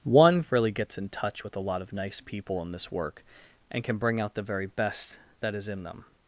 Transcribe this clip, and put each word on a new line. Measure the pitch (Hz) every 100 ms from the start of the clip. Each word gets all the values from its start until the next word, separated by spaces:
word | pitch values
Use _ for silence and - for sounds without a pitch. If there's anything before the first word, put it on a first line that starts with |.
One | 143 131 165 175 156
really | 123 113
gets | 104 107 -
in | 98
touch | - 104 -
with | 104 101
a |
lot | 95 92
of | 95
nice | 98 95 -
people | - 104 98 92
in | 85
this | 87 -
work | 92 78 - - - - - _
and | 120
can | 120 107
bring | 117 113
out | 104
the | -
very | 101 98 95
best | - 107 - - - - _
that | 110
is | 104 101
in | 98
them. | 85 87 - _